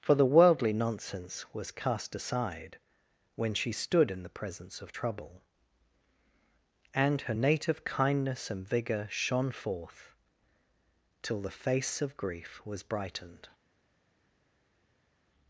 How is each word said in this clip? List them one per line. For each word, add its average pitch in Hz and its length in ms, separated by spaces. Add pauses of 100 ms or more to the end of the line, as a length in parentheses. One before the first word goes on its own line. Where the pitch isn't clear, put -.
For 147 140
the 139 100
worldly 143 480
nonsense 107 800
was 104 160
cast - 460
aside 87 640 (580)
when 113 180
she 113 180
stood 147 400
in 92 120
the 90 140
presence 92 440
of 95 140
trouble, 95 500 (1500)
and 139 300
her 113 120
native 147 520
kindness 135 680
and 95 180
vigour 117 400
shone 127 440
forth, - 640 (1040)
till 107 180
the 95 100
face - 500
of 139 160
grief 90 480
was 104 180
brightened. 87 680 (2000)